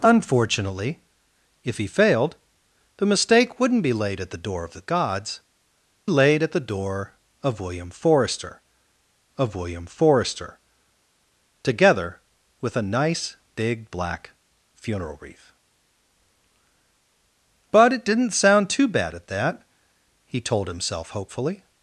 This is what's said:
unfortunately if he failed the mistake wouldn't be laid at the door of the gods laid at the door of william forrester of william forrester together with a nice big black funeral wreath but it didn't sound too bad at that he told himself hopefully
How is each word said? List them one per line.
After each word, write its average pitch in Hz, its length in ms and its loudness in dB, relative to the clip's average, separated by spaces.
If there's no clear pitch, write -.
unfortunately 117 960 2
if 120 140 -6
he 107 80 -4
failed 160 500 2
the 202 80 -2
mistake 226 540 2
wouldn't 240 240 2
be 131 100 0
laid 101 260 -2
at 92 120 -8
the - 60 -12
door 85 260 -6
of 82 100 -12
the - 80 -16
gods 110 600 -4
laid 151 340 4
at 160 100 -4
the 170 80 0
door 98 520 -6
of 117 180 -2
william 90 300 -8
forrester - 720 0
of 117 180 -2
william 87 300 -8
forrester - 720 0
together 110 580 2
with 123 160 -4
a 117 40 -2
nice 131 540 -4
big 113 340 -4
black 87 420 -8
funeral 87 460 -8
wreath - 320 -20
but 233 220 6
it 254 140 -4
didn't 226 260 0
sound 196 380 4
too 277 180 2
bad 90 260 -2
at 85 140 -16
that 104 340 -4
he 127 140 -6
told 101 280 -2
himself 87 420 -8
hopefully 131 540 -8